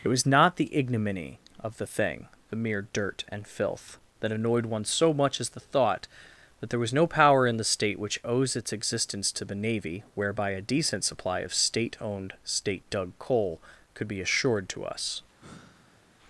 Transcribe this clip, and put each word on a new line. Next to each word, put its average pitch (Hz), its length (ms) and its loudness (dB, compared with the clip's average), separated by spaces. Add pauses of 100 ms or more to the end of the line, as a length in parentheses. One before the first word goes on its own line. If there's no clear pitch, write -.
It - 60 2
was 127 180 2
not 143 320 8
the - 160 0
ignominy 104 640 -2 (240)
of 113 140 -8
the 101 100 -4
thing, 90 400 -2 (260)
the 107 40 -6
mere 110 380 -2
dirt 101 380 -4
and 104 160 -10
filth, - 500 -4 (220)
that 110 120 -2
annoyed 113 360 2
one 110 180 -2
so - 260 4
much 139 300 0
as 120 80 -4
the - 100 -12
thought 110 480 0 (520)
that 107 100 -8
there 120 100 0
was 117 140 0
no 160 140 6
power 143 400 6
in 117 100 2
the 110 60 -2
State - 360 0
which 104 240 -4
owes 127 320 2
its 113 160 -4
existence 107 600 -2
to - 140 -8
the 101 100 -6
Navy 101 480 -2 (100)
whereby 101 380 0
a 95 100 -4
decent 120 420 0
supply - 360 -2
of - 140 -6
State - 460 0
owned, 98 340 -6 (120)
State - 460 -4
dug 92 260 -4
coal 101 420 0 (360)
could 113 120 -6
be 101 140 -6
assured 101 480 0
to - 160 -8
us. - 380 -6 (1080)